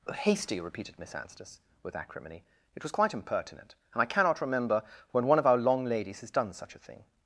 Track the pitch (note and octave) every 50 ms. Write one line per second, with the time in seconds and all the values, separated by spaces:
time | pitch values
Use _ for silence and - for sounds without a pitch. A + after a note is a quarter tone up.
0 | _ - - - - G#3 G#3 G3+ - - A2 F2+ E2+ F2 - - G2 - - -
1 | E2 - - D2 - - - - - - - _ _ _ _ _ _ F2+ - -
2 | D#2 - - - C2+ D#2+ D#2+ F2 _ _ _ _ _ _ _ - - D3+ - -
3 | G#3+ G#3 - A2+ - - A2+ F#2 E2 - - - - - - _ _ _ - A#2
4 | A#2 - - G3+ F#3+ F3 D3+ - D#3 C3+ C3 B2+ B2 A#2 - G#2+ - - - -
5 | - _ - B2 A#2+ C3+ D3+ D#3 C#3+ C3+ B2 B2 A#2 B2+ C3 C3 B2+ B2 A#2 A2
6 | G2+ F#2+ G2+ - - A2 - C#3+ A#2 G2+ F2 - - - - - - - - -
7 | - _ _ _ _